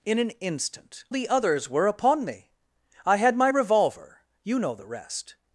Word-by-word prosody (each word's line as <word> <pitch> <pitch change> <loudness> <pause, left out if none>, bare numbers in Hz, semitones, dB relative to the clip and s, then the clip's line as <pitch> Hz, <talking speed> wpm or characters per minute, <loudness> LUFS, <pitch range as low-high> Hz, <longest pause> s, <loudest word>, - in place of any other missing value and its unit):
In 220 +2 0
an 235 -2 0
instant 170 -8 -6
the 255 -3 -4
others 240 - +1
were 145 +10 +2
upon 255 +7 +2
me! - - -11 0.5
I 200 - +5
had 245 +3 +4
my 260 +1 +5
revolver 260 -6 +2 0.2
you 245 +5 -1
know 120 - -3
the 100 -2 -19
rest." - - -9
225 Hz, 175 wpm, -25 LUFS, 195-255 Hz, 0.5 s, I